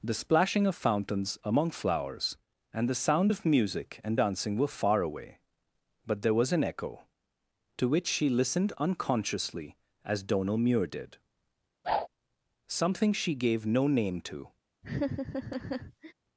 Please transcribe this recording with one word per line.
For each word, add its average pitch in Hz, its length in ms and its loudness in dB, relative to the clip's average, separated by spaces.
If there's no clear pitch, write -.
The 113 120 0
splashing 185 500 2
of 190 100 2
fountains 101 680 0
among 143 280 2
flowers, 73 680 -4
and 113 160 0
the 131 60 0
sound 180 360 4
of 202 140 -2
music 104 580 2
and 110 160 0
dancing 104 420 0
were 139 100 2
far 104 340 0
away 73 380 -6
but 104 140 -2
there 110 140 2
was 127 180 2
an 160 100 2
echo 80 420 -6
to 123 100 0
which 165 180 0
she - 220 0
listened 131 480 2
unconsciously 107 1000 -2
as 101 180 -2
Donal 98 360 0
Muir 117 280 2
did. 69 300 -12
Something 196 460 0
she 170 240 -2
gave 113 280 0
no 120 220 2
name 107 360 2
to. 69 300 -12